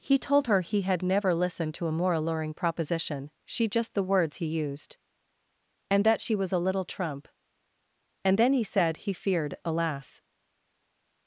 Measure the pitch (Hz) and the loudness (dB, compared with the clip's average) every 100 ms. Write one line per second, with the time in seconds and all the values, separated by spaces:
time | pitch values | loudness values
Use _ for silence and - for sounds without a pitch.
0 | - 269 - 285 277 196 170 208 185 180 | 2 0 4 2 4 0 2 -2 0 0
1 | 180 196 196 170 180 - 156 - 165 160 | 2 2 2 2 0 -2 -4 -2 -2 0
2 | 185 165 156 160 156 151 170 165 156 165 | 0 0 0 -2 -4 -2 -2 -2 -2 -2
3 | - 143 143 _ - - 226 226 233 - | -2 -6 -8 _ -10 -2 0 0 0 -2
4 | 185 196 160 - 160 160 147 143 - - | 2 2 2 -2 -4 -2 -4 -6 -12 -16
5 | _ _ _ _ _ _ _ _ _ 202 | _ _ _ _ _ _ _ _ _ 2
6 | 208 220 - 208 185 180 180 190 180 - | 4 2 0 -2 0 0 0 -2 -4 -4
7 | 170 139 - _ _ _ _ _ _ _ | -4 -6 -12 _ _ _ _ _ _ _
8 | _ _ 190 196 247 277 214 202 165 165 | _ _ 2 4 4 2 2 2 0 0
9 | - 185 202 175 151 - 170 160 165 139 | -6 -4 0 0 -2 -4 -2 -2 -2 -4
10 | - - _ _ _ _ _ _ _ _ | -8 -12 _ _ _ _ _ _ _ _
11 | _ _ | _ _